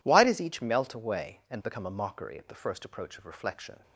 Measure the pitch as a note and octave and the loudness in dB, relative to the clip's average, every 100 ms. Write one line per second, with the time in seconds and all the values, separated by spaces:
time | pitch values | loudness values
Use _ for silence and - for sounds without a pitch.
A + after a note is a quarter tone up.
0 | C#3 E3+ B3 G#3 E3 - A#2 A#2 C3 A#2 | 8 8 8 4 -4 -6 0 2 0 -6
1 | A2+ F#2+ F2 F#2+ _ A#2+ A2 A#2+ F#2 G2 | -4 -2 -4 -12 _ -8 -6 -6 -8 -4
2 | G2 - C2 C#2+ - - G2 F#2 - - | -6 -6 -12 -12 -16 -10 -8 -8 -12 -12
3 | E2 - E2 - G2+ - - - - | -12 -12 -18 -6 -6 -6 -16 -18 -20